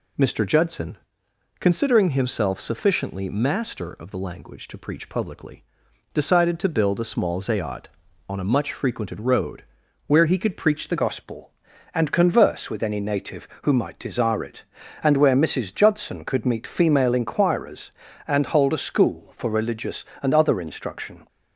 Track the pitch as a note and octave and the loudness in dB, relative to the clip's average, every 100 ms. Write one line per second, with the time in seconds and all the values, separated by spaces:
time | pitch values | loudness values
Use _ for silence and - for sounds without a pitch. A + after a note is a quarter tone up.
0 | _ - C3+ - G2+ D3+ E3 - E2 A2 | _ 0 0 2 2 2 2 -4 -8 -10
1 | _ _ _ _ _ _ F3+ F3 C#4 A#3 | _ _ _ _ _ _ 0 2 4 4
2 | F#3 C3+ B2+ - G2+ F#2+ - A#2 G3+ - | 4 0 -2 0 0 0 -4 0 0 0
3 | G#2+ - F#2+ G2+ B2+ F#3+ A#3 - E2+ - | -6 -6 -4 -2 0 -2 -6 -8 -10 -10
4 | F#2 F#2+ F#2 E2+ E2 - - - - D2+ | -10 -8 -6 -8 -14 -16 -14 -12 -10 -10
5 | - B2 F#2 C#2+ - - _ _ _ _ | -6 -6 -6 -10 -14 -16 _ _ _ _
6 | _ D#3+ - F3+ F3 E3+ F3+ C#3+ G2+ G2+ | _ -2 2 4 2 0 -2 2 0 0
7 | A2+ - F2+ F2 F#2 G#2+ D#2 A#1+ - _ | -4 -2 -2 -2 -2 -2 -2 -8 -14 _
8 | _ _ - G2 F#2 C3+ D3 - C3+ B2 | _ _ -8 -6 0 0 -2 -2 -2 -2
9 | G#2 A#2 A#2+ A#2+ E2 - - _ _ _ | -8 -4 0 0 0 -10 -20 _ _ _
10 | _ D3+ D#3+ F#3 G#3+ F3+ D#3 D3 - D#3 | _ 4 4 2 0 0 -2 -2 -4 -2
11 | A#2 - - D2+ - _ _ - - E3 | -2 -4 -12 -14 -14 _ _ -20 -8 -2
12 | E3 - F3 G3+ G3 - - G#2+ G#2+ G#2 | 0 4 4 6 4 2 -8 -4 -2 -2
13 | G2+ G2+ - F#2 - - - C3 F2 - | -2 -2 -4 -12 -14 -4 2 2 0 -8
14 | G#2+ F#2 A2+ G#2 C#2+ - - - - - | -6 0 0 0 -4 -12 -20 -20 -20 0
15 | D3+ C#3 C#3+ C3 D3+ C#3 G2 - G#3+ G3+ | 2 6 6 6 2 0 -4 4 4 4
16 | - E2+ D#2 C3 B2+ A2+ - - E3+ C#3+ | -8 -8 -4 -2 0 -2 -4 0 2 4
17 | B2+ B2 A#2 - F#3+ G#2+ C#2 D#2 - _ | 4 2 -2 0 0 0 -6 -14 -16 _
18 | - - - C#3+ C#3+ D#3 C#3 D3+ - - | -20 -18 -2 0 2 2 2 0 -2 2
19 | D#3 F2 - - A#2 A2 A2+ A2+ G#2+ - | 2 2 -16 -6 -2 0 0 -4 -6 -8
20 | - - C3+ D3+ D#3 G#2 D#2+ - G2 - | -14 -4 2 4 4 2 -2 -8 -10 -10
21 | - F2 - _ _ | -12 -14 -20 _ _